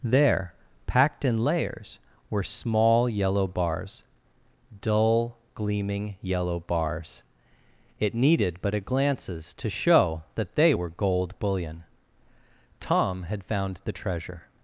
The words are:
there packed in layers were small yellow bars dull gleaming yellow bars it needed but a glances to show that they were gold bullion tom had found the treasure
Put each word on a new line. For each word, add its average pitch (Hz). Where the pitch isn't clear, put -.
there 110
packed -
in 113
layers 135
were 104
small 113
yellow 98
bars 90
dull 113
gleaming 104
yellow 90
bars 82
it 107
needed 117
but 101
a 104
glances 127
to -
show 95
that -
they 156
were 87
gold 90
bullion 85
tom 101
had 98
found 98
the 107
treasure 87